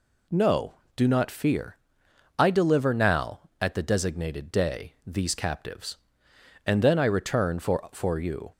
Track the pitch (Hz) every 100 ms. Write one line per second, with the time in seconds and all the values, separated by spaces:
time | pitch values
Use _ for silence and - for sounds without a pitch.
0 | _ _ _ 170 214 78 - _ _ -
1 | 123 127 - - 151 92 - - _ _
2 | _ _ _ - 165 190 170 151 131 117
3 | 107 80 58 - _ _ 92 - 80 101
4 | 90 82 80 80 76 98 85 60 - _
5 | - 87 90 - 87 73 - - - -
6 | _ _ _ _ - - - 104 123 165
7 | 131 101 - 123 90 85 - 90 - -
8 | 92 80 85 76 -